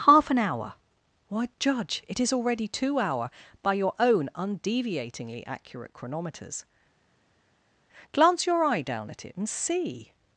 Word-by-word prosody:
Half 290 0 +10
an 260 - +5
hour? 220 - -1 0.6
Why, 225 +4 -2
Judge, 270 -6 0
it 195 - -6
is 250 +1 +3
already 240 -3 0
two 270 +6 -1
hour, 135 - 0 0.3
by 195 0 +2
your 195 -1 +1
own 230 - +5
undeviatingly 175 - -4
accurate 125 -2 -11
chronometers. 155 +6 -8 1.5
Glance 340 +4 +6
your 340 -2 +4
eye 285 - +2
down 115 -5 -6
at - - -14
it - - -14
and 205 +4 -4
see! 345 +6 -2
215 Hz, 140 wpm, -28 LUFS, -, 1.5 s, Half